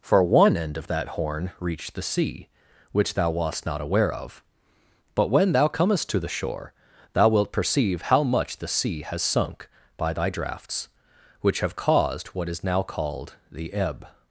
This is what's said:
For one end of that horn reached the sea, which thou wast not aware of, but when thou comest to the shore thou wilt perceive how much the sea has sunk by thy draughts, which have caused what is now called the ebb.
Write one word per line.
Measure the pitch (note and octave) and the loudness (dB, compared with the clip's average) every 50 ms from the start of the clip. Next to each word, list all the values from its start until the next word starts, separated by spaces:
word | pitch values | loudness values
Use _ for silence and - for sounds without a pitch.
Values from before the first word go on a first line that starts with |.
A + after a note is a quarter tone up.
For | _ - G#2+ G2 F#2 | _ 6 6 6 6
one | F2 G2+ C#3+ G3 G#3+ A2+ | 6 6 6 6 6 4
end | E2+ E2 D#2 D2+ | 2 -2 -2 -4
of | D#2+ D#2 | -6 -4
that | - E2+ D#2 - - | -4 -4 -4 -4 -4
horn | - - D#2+ D2+ D2+ D#2 F2 F2 - - | -4 -4 -2 -2 -2 -4 -4 -6 -6 -4
reached | F2+ E2+ E2 D2+ - - - | -4 -4 -4 -4 -8 -10 -10
the | - | -8
sea, | - - - F3 E3 D#2 B1 - - _ _ _ _ _ _ _ _ _ | -8 -4 -2 -2 -2 -2 -4 -10 -16 _ _ _ _ _ _ _ _ _
which | - G#2 G2+ - - | 0 0 0 2 0
thou | G2 F2 E2 | 0 0 0
wast | E2 E2+ E2 D#2+ - - - | 0 0 -2 -2 -4 -4 -4
not | E2 D2 D2 | -4 -4 -4
aware | D2 C#2+ F2+ G#2+ G#2+ - | -2 0 2 2 2 2
of, | - - - B1 - - _ _ _ _ _ _ _ _ _ _ _ _ _ _ _ | -2 -6 -10 -12 -16 -20 _ _ _ _ _ _ _ _ _ _ _ _ _ _ _
but | - G2+ E2 | 0 2 4
when | A2+ D3+ F#3+ G3+ | 4 4 4 4
thou | C#3+ B2 D3 | 4 2 2
comest | D#3 - - F3 G#3 G#3+ - - - | 2 2 0 2 2 2 0 -2 -2
to | - F#2+ | -2 -2
the | D#2 | -2
shore | D2 - - - C2 G#1+ G1+ - - _ _ _ _ _ - - _ _ | -2 -6 -6 -4 -6 -6 -6 -10 -14 _ _ _ _ _ -20 -20 _ _
thou | G2 G2+ A2+ | 4 6 6
wilt | A2 G#2 G#2 - | 6 4 2 2
perceive | - G#2+ F#2+ - - C#3+ A#2+ G2 F2+ E2+ - | 0 -2 0 0 0 2 2 2 0 -2 2
how | - C3 C#3+ D3+ | 2 2 2 4
much | B2+ B2 A2 - - - | 2 0 0 0 -2 -6
the | _ E2+ | _ -8
sea | E2 - - - - E2 D2+ | -4 -4 -2 -2 -2 -4 -6
has | C#2+ - - E2+ | -6 -6 -4 -4
sunk | - - - A#2+ F#2+ - - _ - _ _ _ _ _ _ | -2 0 0 0 0 -2 -6 _ -18 _ _ _ _ _ _
by | - D#2+ D#2+ E2 | -4 -4 -2 -2
thy | E2 F2 F#2+ | -2 -2 -2
draughts, | F2+ F2 D2 C2+ - - - - - - - _ _ _ _ _ _ _ _ _ _ _ | -2 -4 -6 -6 -8 -10 -10 -10 -10 -10 -10 _ _ _ _ _ _ _ _ _ _ _
which | - G2+ F#2 - | 0 0 2 2
have | - F2+ - | -2 -2 -2
caused | - - - D#3+ C3 E2 C#2 C2 - - - | 0 2 4 4 4 2 2 -4 -6 -10 -8
what | - F#2 F2 E2+ | -6 -6 -4 -4
is | F2 - - | -4 -4 -2
now | F#2 F2+ F#2+ | 0 0 0
called | F#2+ - - - D#2 D2 D2 C2 C2+ - - _ _ _ | 0 -2 -4 -4 -4 -4 -4 -6 -10 -12 -16 _ _ _
the | - - E2 - - | -10 -10 -8 -6 -2
ebb. | G#2 F#2+ E2 C#2+ A#1+ A1+ - _ _ _ _ | -2 -2 -2 -4 -8 -14 -20 _ _ _ _